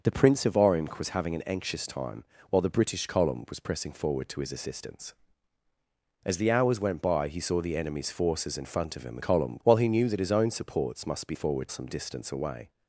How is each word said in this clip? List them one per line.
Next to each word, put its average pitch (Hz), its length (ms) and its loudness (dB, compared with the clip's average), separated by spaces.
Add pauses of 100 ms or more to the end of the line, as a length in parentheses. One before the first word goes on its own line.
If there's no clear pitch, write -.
The - 80 6
Prince 135 360 6
of 104 100 2
Orange 90 400 4
was - 120 -6
having 85 260 -2
an 80 80 -6
anxious - 420 -6
time 58 400 -8 (240)
while 92 140 4
the 90 80 0
British 107 340 0
column 65 420 0
was - 120 -12
pressing 80 320 -6
forward 67 380 -2
to - 100 -8
his 67 120 -4
assistance. - 640 -10 (1120)
As 95 120 -2
the 107 120 2
hours 123 300 4
went 95 240 -2
by 78 240 2
he 78 120 -6
saw 87 220 0
the 85 160 -2
enemy's 73 320 -4
forces 78 480 -2
in 67 80 -8
front 80 300 -4
of - 80 -10
him 60 160 -10
column, 71 440 2
while 117 140 8
he 117 120 4
knew 113 200 4
that 101 100 0
his 92 120 0
own 110 180 4
supports - 560 -4
must 76 220 -6
be 80 80 -4
forward 71 380 -2
some - 160 -10
distance 64 460 -8
away. 67 400 -6 (180)